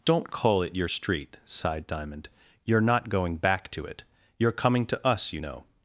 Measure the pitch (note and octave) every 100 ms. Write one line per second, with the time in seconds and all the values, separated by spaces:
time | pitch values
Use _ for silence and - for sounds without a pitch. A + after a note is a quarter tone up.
0 | - E3 - - A#2+ G2 F2+ F2+ F2 -
1 | - E2 C#2 - - - E2+ D#2+ D#2 D#2+
2 | D2+ D2 - _ _ _ - A2 A2+ A#2+
3 | - G2+ F2+ E2 F#2+ F#2+ - - D2 -
4 | - _ _ _ A#2 - B2+ B2 A#2 -
5 | C3 A2 - D#2 D2+ B1+ - _